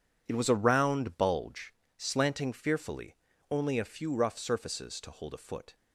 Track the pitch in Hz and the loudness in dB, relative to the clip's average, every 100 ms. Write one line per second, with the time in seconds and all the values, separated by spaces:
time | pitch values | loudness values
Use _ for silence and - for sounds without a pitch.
0 | _ _ - 117 120 113 113 131 143 139 | _ _ -4 0 2 4 6 6 4 0
1 | 113 - 95 82 58 - - _ _ _ | -4 0 2 2 -4 -14 -18 _ _ _
2 | - 131 143 139 135 - 151 156 - 67 | -2 2 2 0 -6 -4 -2 -2 -2 -10
3 | 58 _ _ _ _ 147 147 127 104 - | -10 _ _ _ _ -2 0 0 -2 -6
4 | 156 123 117 - - 117 80 - 62 - | -4 2 0 0 -2 -2 -2 -8 -8 -12
5 | - - 76 - - 80 - _ _ | -12 -12 -12 -12 -8 -10 -10 _ _